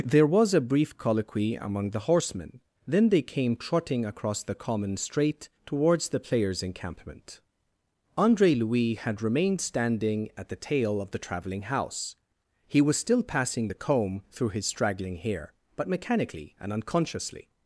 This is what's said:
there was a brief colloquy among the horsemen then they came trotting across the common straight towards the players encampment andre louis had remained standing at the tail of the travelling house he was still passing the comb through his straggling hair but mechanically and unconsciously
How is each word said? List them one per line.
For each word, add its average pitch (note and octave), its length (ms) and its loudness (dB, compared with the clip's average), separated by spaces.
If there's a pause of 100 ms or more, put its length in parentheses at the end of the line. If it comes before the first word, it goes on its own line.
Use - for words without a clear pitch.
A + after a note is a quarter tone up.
there D3+ 200 6
was F#3+ 300 4
a D#3+ 60 6
brief C#3 360 0
colloquy A2 580 0
among G2+ 360 -4
the G#2+ 160 -4
horsemen D#3 540 0 (260)
then G#3 220 4
they F#3 120 6
came B2 340 0
trotting D3 480 -2
across G#2 380 -4
the G2+ 140 -6
common G2+ 420 -4
straight - 520 -2 (180)
towards D#3+ 420 2
the C3 100 -2
players G2 440 0
encampment - 760 -10 (800)
andre F#3+ 380 6
louis A#2 400 2
had G#2+ 280 -4
remained E3+ 380 2
standing A2 760 0
at - 100 -12
the - 80 -8
tail G#2+ 460 0
of G2 80 -8
the - 80 -6
travelling F#2+ 460 -6
house A2+ 520 -6 (500)
he C#3+ 140 4
was D3 160 4
still A#3+ 260 2
passing B2 460 -2
the G2 80 -6
comb G2+ 580 0
through A#2+ 180 -2
his G#2 180 -4
straggling F#2+ 500 -2
hair F2 360 -6 (220)
but - 140 -4
mechanically F3+ 680 -4
and G2+ 120 -6
unconsciously - 760 -4 (180)